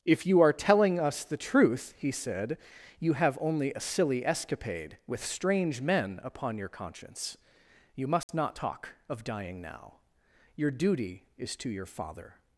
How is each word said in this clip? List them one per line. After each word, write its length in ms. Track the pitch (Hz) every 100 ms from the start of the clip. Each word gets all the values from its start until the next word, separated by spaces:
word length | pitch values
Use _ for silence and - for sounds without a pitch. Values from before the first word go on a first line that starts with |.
"If 200 | - 156
you 160 | 175 185
are 120 | 156
telling 460 | 147 - 208 202 175
us 240 | 147 -
the 140 | - 147
truth," 560 | - 269 190 127 -
he 160 | - 143
said, 460 | - 127 92 110 160 - - - -
"you 140 | 165
have 240 | 139 160 131
only 320 | 156 160 139
a 60 | -
silly 460 | - - 160 127
escapade 720 | 123 160 - 143 113 85 78 -
with 180 | - 120
strange 560 | - - 185 196 175 123
men 400 | 139 185 98 92
upon 340 | 127 - 131 110
your 120 | 98
conscience. 680 | - 92 - - - - - _ _ _ - _
You 140 | - 135
must 260 | 165 -
not 240 | 165 147
talk 340 | - 113 - - - -
of 160 | 123
dying 360 | 113 107 92 90
now 340 | 85 - - - _ _ _ _ _
your 160 | - 147
duty 540 | 127 185 165 98 90 _ -
is 180 | 123
to 140 | - 127
your 160 | 98
father. 540 | 92 - 80 82 87 _ _